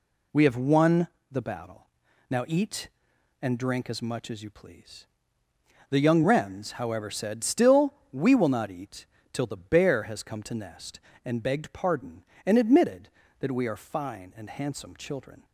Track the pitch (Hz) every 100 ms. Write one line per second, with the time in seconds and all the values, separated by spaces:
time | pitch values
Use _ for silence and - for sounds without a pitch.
0 | _ _ _ 147 147 120 131 156 165 170
1 | 175 _ _ 131 113 90 87 - _ _
2 | _ _ _ 127 127 160 220 - - _
3 | _ _ _ _ 131 120 127 127 120 113
4 | 117 117 - 110 107 - 87 80 - -
5 | _ _ _ _ _ _ _ _ _ 139
6 | 147 165 160 233 98 95 107 - 120 113
7 | 104 - 107 113 - - 240 277 285 _
8 | _ 131 196 269 160 123 104 90 98 -
9 | - _ _ - 120 101 87 165 185 123
10 | 104 107 - 110 - 113 95 - - -
11 | _ _ 127 120 120 147 147 - 185 151
12 | - - _ - - 226 220 302 302 92
13 | - _ _ _ 135 127 123 101 - 160
14 | 139 104 92 113 104 - 143 135 92 85
15 | - 139 - - _